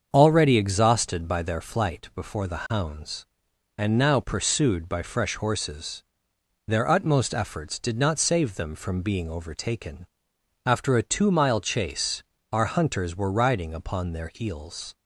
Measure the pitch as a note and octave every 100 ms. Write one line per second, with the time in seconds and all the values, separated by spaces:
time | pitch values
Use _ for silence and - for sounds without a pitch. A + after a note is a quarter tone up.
0 | _ C#3 D#3 D#3+ D3 A#2 G2 F#2+ A2+ A2+
1 | - F2 E2+ F2 F2 E2 - A2+ G2+ D#2+
2 | - - - A2 F#2+ E2 - A2 E2 D2
3 | D#2+ - - _ _ _ _ - G#2 A2
4 | C#3+ C3 - G2+ - - C#3+ F2 E2 F2
5 | E2 - G2 - G#2+ G#2 - D2+ - -
6 | _ _ _ _ _ _ - G#2+ C3 F3
7 | E3 C#3 - A#2+ G#2+ D#2+ D2+ - - A2+
8 | C#3+ D#3 - E3+ C3+ F#2 D#2+ D#2 - F#2
9 | F#2+ F#2+ E2 E2 E2 D2+ - A#2 - D2+
10 | F2 _ _ _ _ _ B2+ A#2+ - B2
11 | - - G#3 E3+ C#3 A2 - B2+ F2 -
12 | - - _ _ _ A2 A2 - D#3 G2+
13 | F2 F2 G2 G2+ B2 A2+ E2 E2 - F#2+
14 | F2+ E2 E2 - A2+ D2+ D2+ - - -